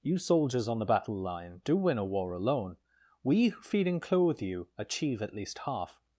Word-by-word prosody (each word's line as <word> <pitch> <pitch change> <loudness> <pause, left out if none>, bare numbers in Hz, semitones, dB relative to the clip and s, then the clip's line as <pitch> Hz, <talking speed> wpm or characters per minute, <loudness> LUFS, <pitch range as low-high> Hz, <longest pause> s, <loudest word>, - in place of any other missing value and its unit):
You 170 +6 +1
soldiers 150 -10 +3
on 115 -1 -1
the 110 - -1
battle 110 - +2
line 90 -2 -7
do 150 - +3
win 175 -8 +2
a 100 - -1
war 95 -2 -2
alone. 95 - -1 0.5
We 220 - +5
who 205 - -7
feed 200 -3 +1
and 175 -2 +1
clothe 180 -4 +3
you 90 -3 -6
achieve 120 +4 -2
at 105 -2 -6
least 100 -2 -7
half. - - -5
115 Hz, 205 wpm, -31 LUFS, -, 0.5 s, We